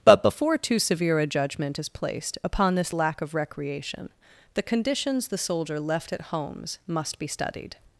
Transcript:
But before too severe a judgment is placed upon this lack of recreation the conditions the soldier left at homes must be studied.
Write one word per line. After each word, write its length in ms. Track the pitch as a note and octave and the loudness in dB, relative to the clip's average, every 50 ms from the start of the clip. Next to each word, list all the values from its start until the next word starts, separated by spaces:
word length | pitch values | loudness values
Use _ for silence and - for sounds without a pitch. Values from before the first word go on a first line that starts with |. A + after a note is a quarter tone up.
| _ | _
But 200 | A3+ G3+ - | 12 10 10
before 360 | - - - - D4 D#4 D#4+ D4+ | 8 2 2 4 0 2 2 0
too 200 | - - A#3 G#3+ | 2 0 0 2
severe 400 | - - F3+ D#3+ F3 E3 D#3+ D#3 | 2 0 0 0 2 2 2 2
a 80 | D3+ | 2
judgment 540 | D3 - D3 C#3 C#3+ - - D3+ C#3+ C#3 - | 0 0 -2 -2 -2 -4 -4 -6 -4 -4 -6
is 100 | D3+ - | -8 -10
placed 500 | _ - - - - C#3+ - - - - - | _ -6 -6 -4 -4 -6 -8 -8 -10 -6 -8
upon 300 | E3 - - G3 F#3 F3+ | -6 0 2 2 2 2
this 200 | F3+ F3 - | 2 0 -2
lack 300 | E3+ E3 D#3+ D#3 D#3 - | 0 0 0 0 0 -4
of 120 | D#3+ C#3+ D#3+ | -8 -4 -2
recreation 760 | D#3 D3+ - - - C#3+ C#3+ C#3+ - C#3+ - - - - - _ _ _ - - - - _ _ | -4 -4 -4 -6 -8 -6 -6 -6 -6 -8 -10 -10 -10 -12 -16 _ _ _ -20 -20 -20 -20 _ _
the 80 | - | -4
conditions 680 | - - A#3 A#3 G#3+ C4+ C#4+ - - C#4+ C4+ B3+ - - | -2 0 -2 0 2 0 -2 0 0 0 -2 -2 -2 -2
the 100 | G3 F#3 | -4 -4
soldier 400 | - - F3 E3 D#3+ D3+ D3+ D3+ | -2 -2 -2 -2 -2 -2 -4 -4
left 360 | D3+ D#3 D#3+ E3 - - F3+ | -2 -2 -2 -2 -2 -6 -8
at 80 | - - - | -8 -6 -4
homes 460 | - D#3+ D3 - - - - - - - _ | -4 -4 -4 -6 -8 -10 -10 -10 -12 -12 _
must 320 | - E3 D#3+ D3+ - - _ | -4 -4 -4 -4 -4 -8 _
be 80 | D#3 | -8
studied. 500 | D3 - - - - - - - - - - - - _ | -8 -6 -4 -4 -4 -4 -8 -12 -12 -16 -18 -20 -20 _